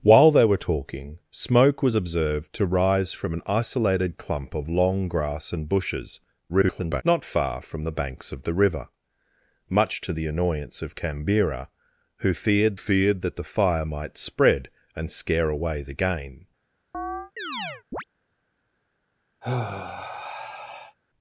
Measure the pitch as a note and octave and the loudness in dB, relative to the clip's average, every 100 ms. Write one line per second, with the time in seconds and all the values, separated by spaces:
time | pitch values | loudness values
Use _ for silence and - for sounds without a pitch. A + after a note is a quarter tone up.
0 | G#2 A2+ D#3 C#3+ A2+ G2 - D2+ C#2 C2+ | 10 10 10 8 6 2 0 -2 -2 -10
1 | C#2 D#2+ _ - - B2 C#3 C#3+ C3+ A2 | -10 -16 _ -4 2 6 6 4 0 2
2 | F2 E2 D2+ D2+ D2+ - F#2+ F2+ F#2+ G2 | 0 0 0 -2 -6 -2 0 2 4 2
3 | F#2 - F2 E2 - G#2 A#2 B2+ G#2+ F#2 | 0 -4 -4 -4 -2 -2 0 0 2 2
4 | F2+ - - D2+ C#2 D#2 D2 E2+ F#2 F#2+ | 0 -4 -6 -4 -4 -6 -2 2 2 2
5 | F#2 E2+ D2 D#2 - E2 D#2 G2 - C#2+ | -2 -2 -2 -4 -4 -6 0 0 0 -8
6 | A1+ - _ _ _ F2+ F#2+ - E2+ C#2 | -10 -16 _ _ _ 2 2 0 -4 0
7 | E3 E3+ - E2+ C#2 B1 - D#2 D#2 D#2 | 0 0 0 -2 -2 -4 -8 -6 -4 -4
8 | C#2 C2+ - C2+ E2+ F2 G2 D#2+ A1+ _ | -6 -6 -10 -6 -4 2 2 2 -10 _
9 | _ _ _ _ _ _ _ G2 A2 - | _ _ _ _ _ _ _ 2 2 -2
10 | - D#2+ D#2 D#2 F2+ D2+ C#2 - D#2 - | -4 -4 -2 0 0 -2 -6 -8 -8 -6
11 | E2 D2 D#2 G#2+ F2 B1+ C#2 _ _ _ | -6 -4 0 2 2 -2 -10 _ _ _
12 | _ _ G2 F2+ A2+ G#2 G#2+ G2 - G2 | _ _ -2 0 2 4 2 0 0 4
13 | F#2+ G2 F2+ - D#2 - G2 D#2+ D#2 D2 | 4 2 -2 -6 -6 0 2 2 -2 -6
14 | D2+ - - - C3+ C#2+ C2 _ _ - | -6 -2 -4 4 4 4 -4 _ _ -8
15 | D#2+ - - E2 D#2 D2+ E2 D2+ C#2 C#2+ | -6 -4 0 0 0 -2 -2 -4 -6 -4
16 | F#2 E2+ C#2 C2+ - _ _ _ _ F4+ | -2 -2 -8 -16 -20 _ _ _ _ -10
17 | F#4 F#4+ F#4+ - G5+ B5+ F#5 C5 _ - | -8 -8 -12 -12 -10 -8 -10 -12 _ -12
18 | - _ _ _ _ _ _ _ _ _ | -12 _ _ _ _ _ _ _ _ _
19 | _ _ _ _ A#2 A#2+ G#2 G2 F#2 F#2 | _ _ _ _ -4 -4 -4 -8 -10 -12
20 | - - - - - - - - - _ | -12 -12 -12 -12 -14 -14 -16 -16 -20 _
21 | _ _ | _ _